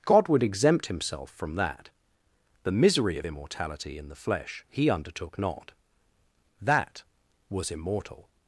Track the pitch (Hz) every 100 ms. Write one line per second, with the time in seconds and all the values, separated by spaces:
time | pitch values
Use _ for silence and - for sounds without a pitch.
0 | - 214 190 143 117 95 143 180 - 85
1 | - 76 69 - 82 85 87 65 - _
2 | _ _ _ _ _ _ 92 98 185 165
3 | 104 73 82 73 71 - 78 76 73 73
4 | 71 - - 92 - - _ - 147 87
5 | 76 - 85 - 95 76 - _ _ _
6 | _ _ _ _ _ _ 107 147 - -
7 | _ _ _ _ _ 95 - 78 82 101
8 | - - - _